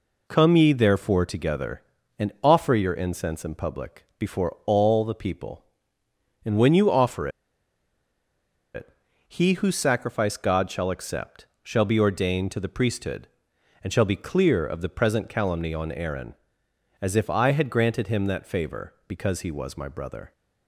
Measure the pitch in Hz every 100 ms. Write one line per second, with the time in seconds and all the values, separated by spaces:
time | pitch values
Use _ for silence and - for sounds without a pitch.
0 | _ _ _ - 160 170 156 131 107 98
1 | - 92 90 85 82 73 62 62 _ _
2 | _ - 104 - 139 160 - 113 92 80
3 | 90 85 85 80 82 78 82 67 65 -
4 | _ _ 104 - 87 - - 104 107 110
5 | 110 107 95 78 62 - _ _ _ _
6 | _ _ _ _ 110 104 127 175 208 127
7 | 123 - 71 - _ _ _ _ _ _
8 | _ _ _ _ _ _ _ - - _
9 | _ _ _ - 180 180 196 - 143 123
10 | 120 - 104 - 101 92 92 - 92 90
11 | - 71 - - _ _ - 117 104 110
12 | 104 95 92 92 95 - 92 - 123 -
13 | - 57 - _ _ _ _ _ 98 120
14 | 104 98 - 180 185 101 76 85 87 -
15 | 113 110 90 - 98 85 82 80 80 78
16 | 82 69 58 - _ _ _ _ _ _
17 | 98 104 101 90 127 143 135 117 117 113
18 | 104 107 98 92 - 95 76 60 50 _
19 | _ 90 101 87 90 71 67 73 71 65
20 | 65 58 - _ _ _